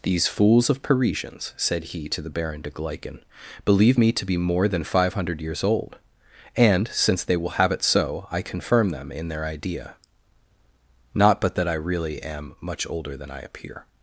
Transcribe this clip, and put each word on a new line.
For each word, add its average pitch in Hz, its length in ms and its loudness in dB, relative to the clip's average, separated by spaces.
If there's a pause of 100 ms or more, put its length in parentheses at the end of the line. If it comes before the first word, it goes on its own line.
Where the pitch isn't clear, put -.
"These 90 240 0
fools 113 420 4
of 131 120 0
Parisians," - 760 -2
said 85 280 -4
he 78 240 -8
to - 120 -6
the 78 80 -8
Baron 78 320 -4
de 73 100 -8
Gleichen, 76 480 -8 (460)
"believe 107 340 6
me 117 160 6
to 101 120 -4
be 92 120 0
more 90 320 2
than 90 140 0
five 92 320 2
hundred 87 260 -2
years 80 220 -4
old; 104 340 0 (580)
and, 107 380 4
since - 300 0
they 90 140 0
will 85 140 -2
have 92 200 2
it - 120 -2
so, 78 480 0
I 87 100 -2
confirm 104 500 0
them 71 200 -8
in 80 180 -6
their 78 160 -4
idea. 78 500 -6 (1160)
Not 101 280 4
but 92 140 0
that 87 120 0
I 85 60 -2
really 80 500 -4
am 73 380 -10
much 87 260 -6
older 73 300 -6
than 69 140 -10
I 67 100 -10
appear." - 440 -14 (180)